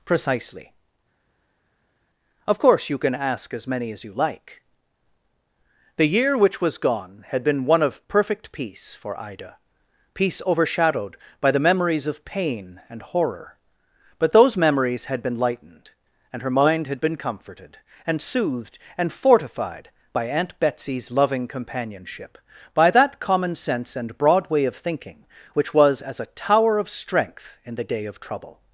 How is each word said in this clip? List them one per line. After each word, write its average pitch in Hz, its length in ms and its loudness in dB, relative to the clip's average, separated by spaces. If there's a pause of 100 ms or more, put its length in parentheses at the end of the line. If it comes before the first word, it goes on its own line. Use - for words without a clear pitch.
'Precisely. 131 680 -4 (1700)
Of 208 120 0
course 226 300 4
you 139 100 -4
can 127 160 0
ask 135 380 -4
as 117 140 -8
many 123 240 -6
as 104 140 -12
you 104 80 -14
like.' 131 500 -6 (1300)
The 156 100 4
year 254 300 2
which 202 240 2
was 170 180 0
gone 104 500 -2
had 131 140 -2
been 139 220 0
one 160 180 4
of - 240 -4
perfect - 440 0
peace - 440 -10
for 101 260 -10
Ida, 101 380 -16 (560)
peace 190 320 -2
overshadowed 156 720 0 (220)
by 139 120 2
the 139 80 2
memories 165 480 2
of - 180 -8
pain 107 640 -6
and 113 140 -14
horror; 127 540 -4 (600)
but 160 160 0
those 233 240 8
memories 139 480 0
had 131 160 -6
been 123 160 -4
lightened, 120 540 -6 (400)
and 120 100 -10
her 127 100 -4
mind 147 360 2
had 135 140 -6
been 160 160 -2
comforted, 95 640 -10 (280)
and 160 140 -2
soothed, 143 580 -2 (180)
and 175 140 -2
fortified 120 800 2 (220)
by 120 120 0
Aunt 156 360 -4
Betsy's 131 500 -2
loving 127 380 0
companionship, 113 880 -10 (340)
by 165 180 6
that 269 280 4
common 185 380 0
sense 123 400 -2
and 117 200 -8
broad 170 320 4
way 151 160 2
of 120 100 -2
thinking - 520 -8 (280)
which 147 180 0
was 143 300 6
as 131 180 -8
a 113 60 -6
tower 220 520 2
of 202 120 -4
strength - 760 -4
in 117 120 -10
the 117 80 -6
day 110 200 -4
of 104 160 -10
trouble. - 400 -12 (140)